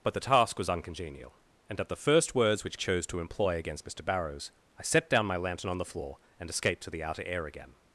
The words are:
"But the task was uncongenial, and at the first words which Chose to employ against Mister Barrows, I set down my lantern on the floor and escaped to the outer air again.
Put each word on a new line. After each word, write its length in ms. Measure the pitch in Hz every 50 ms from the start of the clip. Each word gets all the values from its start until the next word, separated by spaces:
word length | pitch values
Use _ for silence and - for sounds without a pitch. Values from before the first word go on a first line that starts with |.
| _
"But 100 | 110 -
the 60 | 98
task 380 | - 123 135 127 117 - -
was 120 | - 95 90
uncongenial, 680 | 90 85 76 92 82 - 87 78 69 73 - - _ _ _ _ _ _ _ _
and 100 | 107 101
at 100 | 98 -
the 60 | 90
first 380 | - - 143 147 165 156 - -
words 300 | 127 117 107 107 101 -
which 160 | - -
Chose 300 | - - - 92 90 82
to 120 | - - 87
employ 380 | 82 80 - - 104 92 87
against 260 | 82 80 82 78 - -
Mister 180 | - - -
Barrows, 480 | 80 87 95 92 85 76 73 71 - - _ _ _ _ _
I 40 | -
set 280 | - - - 160 - -
down 160 | 139 117 104
my 100 | 98 92
lantern 340 | 87 90 90 87 - - 98
on 80 | 90
the 80 | 92 -
floor 300 | - - 87 71 69 69 - _ _ _ _
and 100 | 90 82
escaped 320 | - - - 107 87 - -
to 60 | -
the 140 | 82 80 78
outer 200 | 78 76 - 87
air 220 | 87 90 90 80
again. 300 | 73 - 69 69 69 60 _ _ _